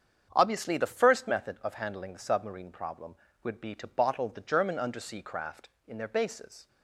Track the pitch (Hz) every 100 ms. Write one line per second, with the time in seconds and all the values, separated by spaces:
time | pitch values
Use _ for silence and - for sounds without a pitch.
0 | _ _ _ - 190 208 - 156 123 -
1 | 247 240 - 104 - - 107 - 107 98
2 | 95 92 - 107 101 92 90 - 82 80
3 | 82 87 _ _ 123 104 110 101 - -
4 | 123 135 117 104 - 156 196 160 123 117
5 | - 107 - 87 78 - - _ - 110
6 | 110 226 - - - - - _